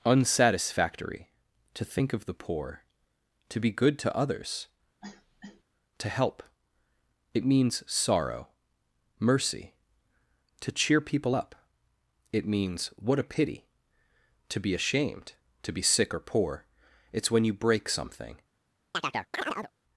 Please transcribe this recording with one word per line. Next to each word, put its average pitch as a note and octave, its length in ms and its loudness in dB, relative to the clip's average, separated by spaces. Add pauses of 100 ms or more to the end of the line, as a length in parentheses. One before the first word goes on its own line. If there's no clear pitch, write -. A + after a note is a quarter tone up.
Unsatisfactory." A#2+ 1300 2 (460)
To A2+ 100 -4
think C3+ 260 0
of A2+ 140 -4
the F#2+ 80 -6
poor."" - 520 -8 (640)
To - 100 -4
be A2+ 100 2
good C#3 300 2
to - 160 -2
others." - 520 -4 (1300)
"To G#2+ 100 -6
help." B2 340 -2 (920)
"It A#2 120 0
means C3 420 4
sorrow." C#2 640 0 (720)
"Mercy." A#2 560 0 (840)
"To - 140 -6
cheer - 280 2
people C#3+ 360 -2
up." - 200 -4 (800)
"It A2 140 -2
means G2 500 -2
'What B2+ 240 0
a B2+ 60 -4
pity!'" - 420 -4 (800)
"To - 140 -6
be F#2+ 120 -2
ashamed." - 600 -2 (300)
"To F2+ 100 -8
be F2 80 -6
sick - 320 2
or E2 80 -6
poor." E2 440 -2 (460)
"It's - 180 -4
when A2+ 140 4
you A2 80 2
break A2 380 0
something." - 500 -8 (1600)